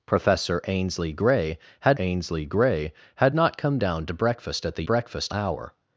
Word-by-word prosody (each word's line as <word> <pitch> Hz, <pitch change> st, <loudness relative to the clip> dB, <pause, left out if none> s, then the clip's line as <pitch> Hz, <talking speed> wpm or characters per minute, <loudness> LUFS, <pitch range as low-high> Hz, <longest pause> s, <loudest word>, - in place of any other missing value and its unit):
Professor -, -, +2 dB
Ainslie 90 Hz, -4 st, -2 dB
Grey 80 Hz, +2 st, +2 dB, 0.2 s
had -, -, +5 dB
Ainslie 90 Hz, -4 st, -3 dB
Grey 75 Hz, +2 st, +1 dB, 0.2 s
had 135 Hz, +3 st, +4 dB
not 165 Hz, 0 st, +3 dB
come 145 Hz, -3 st, 0 dB
down 85 Hz, -8 st, -1 dB
to 90 Hz, -, -5 dB
breakfast 120 Hz, +7 st, -1 dB
at -, -, -5 dB
the 80 Hz, -, -4 dB
breakfast 115 Hz, +1 st, -1 dB
hour. 100 Hz, -1 st, -4 dB
95 Hz, 160 wpm, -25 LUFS, 80-120 Hz, 0.2 s, had